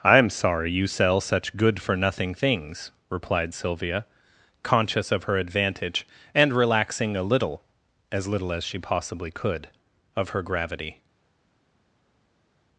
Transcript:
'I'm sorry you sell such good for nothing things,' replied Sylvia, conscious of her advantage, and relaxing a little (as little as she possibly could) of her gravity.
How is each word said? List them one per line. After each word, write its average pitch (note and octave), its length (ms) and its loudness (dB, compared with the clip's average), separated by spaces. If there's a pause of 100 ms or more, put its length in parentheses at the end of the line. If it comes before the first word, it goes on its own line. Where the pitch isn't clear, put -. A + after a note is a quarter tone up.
'I'm A2 260 8
sorry E2+ 420 0
you F#2 160 0
sell F#2+ 340 2
such - 340 -2
good G#2+ 240 2
for G2 160 0
nothing F#2 380 -2
things,' F2 580 -4 (200)
replied E2+ 420 -2
Sylvia, F2 540 -4 (560)
conscious A2 500 0
of G2 120 0
her G2+ 120 0
advantage, F#2 720 -2 (280)
and D3 200 4
relaxing A2 640 2
a F#2 40 0
little G2 400 0 (480)
(as G2 160 -2
little F#2 260 -2
as E2+ 120 -4
she - 140 -8
possibly F2 520 -4
could) E2+ 380 -4 (480)
of F#2+ 140 -2
her G2 120 -4
gravity. E2 600 -6 (1800)